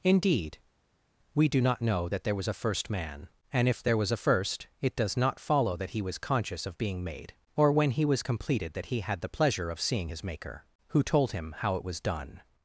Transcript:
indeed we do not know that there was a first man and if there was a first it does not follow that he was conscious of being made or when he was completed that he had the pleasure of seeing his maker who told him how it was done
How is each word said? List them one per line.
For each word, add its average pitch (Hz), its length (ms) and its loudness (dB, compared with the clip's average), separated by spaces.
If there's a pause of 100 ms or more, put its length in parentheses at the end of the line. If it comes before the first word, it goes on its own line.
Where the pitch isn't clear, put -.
indeed 175 540 4 (760)
we 151 140 4
do 135 140 4
not 127 200 2
know 113 280 2
that 95 160 -2
there 104 120 0
was 98 120 -4
a 101 60 -2
first - 360 -4
man 78 380 -6 (260)
and 123 140 4
if - 160 0
there 117 140 4
was 104 120 0
a 113 60 0
first - 540 0 (120)
it 135 160 -2
does 107 220 0
not 131 220 0
follow 120 360 2
that 90 140 -6
he 110 120 -2
was 92 160 -4
conscious 110 480 -2
of 95 120 -8
being 92 260 -2
made 78 300 -8 (220)
or 147 140 6
when 147 220 4
he 151 140 2
was 143 160 2
completed 113 520 -2
that 90 120 -6
he 117 160 -4
had 95 180 -4
the - 80 -6
pleasure 113 420 0
of 85 100 -6
seeing 92 280 -2
his 80 180 -8
maker 78 420 -8 (240)
who 147 120 4
told 139 300 2
him 80 280 -6
how 101 160 0
it - 80 -4
was 90 160 -6
done 78 420 -6 (240)